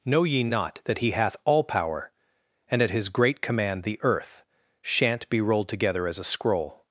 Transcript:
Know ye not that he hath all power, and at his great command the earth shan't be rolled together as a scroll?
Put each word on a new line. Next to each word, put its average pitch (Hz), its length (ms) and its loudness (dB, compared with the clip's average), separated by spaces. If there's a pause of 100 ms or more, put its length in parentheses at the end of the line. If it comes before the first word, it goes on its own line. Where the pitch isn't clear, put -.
Know 143 200 2
ye 139 200 2
not 110 420 -2
that - 140 -2
he 120 120 2
hath 101 240 0 (100)
all 151 180 4
power, 82 480 -4 (580)
and 123 120 2
at 117 80 4
his 98 200 -2
great 123 320 2
command 101 420 -2
the 107 180 -4
earth - 420 -2 (380)
shan't - 480 0
be 113 120 2
rolled 107 260 2
together 95 400 -2
as 82 100 -4
a 92 60 -6
scroll? 85 560 0 (120)